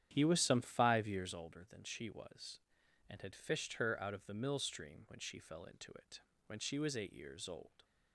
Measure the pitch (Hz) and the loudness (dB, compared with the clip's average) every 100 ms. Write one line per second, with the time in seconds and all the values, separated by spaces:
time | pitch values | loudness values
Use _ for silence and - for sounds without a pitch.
0 | _ 139 151 170 - 123 - - 120 113 | _ 4 6 6 6 6 4 6 8 8
1 | 107 98 90 90 82 85 - 92 98 - | 4 -2 -2 -6 -8 -12 -14 -12 -8 -6
2 | 113 - - - - - _ _ _ _ | -6 -8 -14 -12 -12 -12 _ _ _ _
3 | _ 104 98 - - 151 - - 117 - | _ -10 -10 -10 -2 -2 -2 2 2 2
4 | 98 101 - 104 135 143 - - 76 76 | -2 -4 -6 -4 0 0 -2 -4 -10 -14
5 | - - - - - 80 92 - - - | -16 -10 -8 -8 -10 -10 -10 -14 -14 -14
6 | _ - _ _ _ 107 - 143 151 131 | _ -18 _ _ _ -6 -2 0 0 0
7 | 98 - 71 73 - 78 - _ _ _ | -4 -8 -12 -8 -8 -8 -10 _ _ _
8 | _ | _